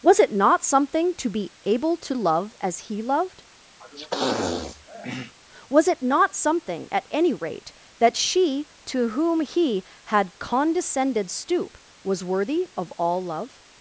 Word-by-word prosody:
Was 375 +5 +7
it - - +6
not 220 - +5
something 320 +5 +3
to 250 - -3
be 205 -3 -5
able 250 - +1
to 280 -4 -6
love 190 -1 0
as 185 -2 -3
he 215 -1 -7
loved? 290 +10 -2 2.3
Was 310 +5 +6
it 335 -7 +1
not 300 +10 +4
something 320 +2 -1
at 390 -2 -1
any 330 +4 +2
rate - - -9 0.3
that 230 0 +5
she 300 -6 +2 0.2
to 245 -3 -1
whom 325 +6 +1
he 275 - 0 0.2
had 205 -4 +1
condescended 265 - 0
stoop 355 +3 -3 0.3
was 195 -1 -3
worthy 235 - -1
of 185 -2 -6
all 175 +2 -1
love? 175 - -8
270 Hz, 140 wpm, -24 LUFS, 200-330 Hz, 2.3 s, Was